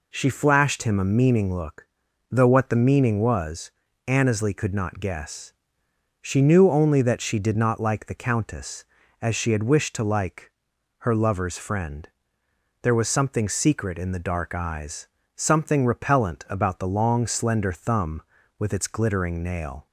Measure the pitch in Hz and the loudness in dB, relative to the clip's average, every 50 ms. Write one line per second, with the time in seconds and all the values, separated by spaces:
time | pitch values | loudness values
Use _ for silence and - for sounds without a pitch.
0 | _ _ - - - 139 - - - 147 143 143 143 131 - - - 117 104 98 | _ _ -8 -2 -2 -2 -2 2 2 4 4 4 4 2 -2 -2 -2 0 0 0
1 | 92 95 104 117 127 131 123 110 101 95 92 90 82 76 _ - - _ _ _ | 0 2 2 4 4 4 4 2 0 0 -2 -4 -6 -8 _ -16 -20 _ _ _
2 | _ _ _ _ _ _ 113 123 127 123 127 131 123 _ 117 117 120 131 139 143 | _ _ _ _ _ _ 2 4 6 6 6 4 4 _ 0 2 4 4 4 4
3 | 135 117 104 101 107 123 120 95 80 78 80 - - - _ _ _ _ _ _ | 4 2 2 0 0 0 0 0 -2 -6 -8 -12 -14 -18 _ _ _ _ _ _
4 | _ - 131 135 139 131 117 101 107 104 95 - - 98 95 101 92 82 - 92 | _ -2 0 2 2 2 0 0 -2 -2 -2 -2 -4 -2 -2 -2 -4 -6 -8 -8
5 | 101 98 87 78 76 - - - - - _ _ _ _ _ _ _ _ _ _ | -8 -6 -6 -6 -10 -12 -14 -16 -18 -20 _ _ _ _ _ _ _ _ _ _
6 | _ _ _ _ _ - - 139 135 147 165 185 190 185 139 151 156 151 147 139 | _ _ _ _ _ -2 2 4 6 6 8 8 8 6 6 4 4 4 4 4
7 | 120 123 113 - - - - 107 95 110 104 110 113 110 110 - 107 110 107 101 | 4 2 0 -2 -4 -4 -4 -2 0 0 0 2 0 0 0 -2 -2 -2 -2 -4
8 | - - 98 - - 127 120 117 104 - - 71 - - - - - _ _ _ | -6 -12 -12 -8 -4 -2 -2 -2 -4 -6 -10 -12 -12 -14 -14 -16 -18 _ _ _
9 | _ _ _ _ - 117 107 - - 120 110 104 107 117 147 151 - - - - | _ _ _ _ -4 -2 -2 -2 0 0 0 0 2 2 2 2 2 -2 -6 -4
10 | 113 104 107 104 95 87 _ - - _ _ _ _ _ _ _ _ _ _ _ | -2 -2 0 -2 -2 -4 _ -16 -20 _ _ _ _ _ _ _ _ _ _ _
11 | - 123 113 110 110 110 104 90 90 90 - - - - 107 98 87 76 73 73 | -2 0 0 2 2 0 0 0 -4 -6 -6 -10 -6 -6 -4 -4 -4 -6 -8 -12
12 | 85 _ _ _ _ _ _ _ _ _ _ _ _ _ _ _ - 123 120 113 | -14 _ _ _ _ _ _ _ _ _ _ _ _ _ _ _ 0 0 2 2
13 | 110 - - 143 139 135 - 123 107 101 - - - 151 143 - - 95 85 85 | 0 0 0 -2 -2 0 -2 -4 -2 -2 -4 0 2 2 2 2 -4 -6 -6 -6
14 | 90 92 92 90 85 95 87 87 82 - - 87 85 82 80 76 76 73 - - | -6 -4 -6 -4 -4 -2 -2 -2 -4 -4 -6 -6 -6 -6 -6 -8 -8 -10 -12 -14
15 | - _ _ _ _ _ _ - - - 156 160 151 - 151 143 127 120 107 _ | -16 _ _ _ _ _ _ -8 0 2 2 2 2 0 0 2 2 0 0 _
16 | - - 143 135 113 90 76 - - - 101 95 107 95 90 _ 95 92 95 104 | 0 0 2 2 2 -2 -4 -10 -10 -10 -4 -2 -2 -2 -2 _ -4 -4 -2 0
17 | 110 117 120 120 117 107 - - 120 113 113 110 95 95 90 - _ - 117 107 | 0 0 0 0 -2 -2 -4 -4 -2 -2 0 0 -2 -2 -4 -4 _ -2 -2 0
18 | 90 78 78 78 _ _ _ _ _ _ _ _ 107 101 - 95 - - - - | -2 -2 -6 -10 _ _ _ _ _ _ _ _ -6 -4 -4 -4 -6 -6 -4 -2
19 | 110 113 101 95 90 85 85 85 85 87 90 85 80 71 65 71 _ _ | -2 0 0 0 -2 -2 -4 -4 -4 -6 -6 -6 -6 -8 -10 -14 _ _